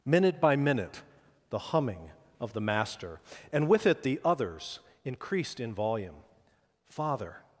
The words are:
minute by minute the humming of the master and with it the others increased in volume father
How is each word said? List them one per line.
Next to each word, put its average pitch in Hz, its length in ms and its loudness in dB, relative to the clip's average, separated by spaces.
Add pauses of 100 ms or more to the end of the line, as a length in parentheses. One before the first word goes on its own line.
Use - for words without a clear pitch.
minute 175 360 4
by 147 140 6
minute 139 480 0 (480)
the 107 80 -2
humming 101 500 -2 (300)
of 110 140 -6
the 110 80 -4
master 107 580 -2 (320)
and 151 160 0
with 208 180 4
it 180 160 4
the - 240 0
others 123 540 -2 (260)
increased 147 540 -6
in 117 160 -6
volume 98 480 -4 (640)
father 131 540 -4 (180)